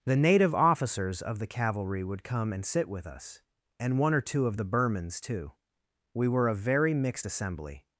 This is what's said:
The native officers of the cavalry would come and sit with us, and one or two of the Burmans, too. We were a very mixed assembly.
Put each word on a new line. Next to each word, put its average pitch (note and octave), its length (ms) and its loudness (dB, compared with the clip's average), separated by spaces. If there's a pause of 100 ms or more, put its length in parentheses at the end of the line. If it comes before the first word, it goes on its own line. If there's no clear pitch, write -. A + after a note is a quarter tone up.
The C3 100 2
native F3 400 6
officers A2+ 640 2
of A2 160 -6
the A2 80 -4
cavalry G2+ 580 -2
would F#2+ 200 -6
come A2+ 280 -2
and F#2+ 140 -6
sit - 240 -2
with F#2 160 -8
us, - 380 -14 (360)
and B2+ 200 0
one D#3 160 2
or C#3+ 60 2
two C3+ 260 0
of G#2 100 -2
the G#2 80 -2
Burmans, G2 560 0
too. E2+ 320 -6 (640)
We B2 140 2
were B2 180 2
a A2 80 2
very C#3 400 2
mixed C3+ 320 -2
assembly. D2+ 640 -6 (140)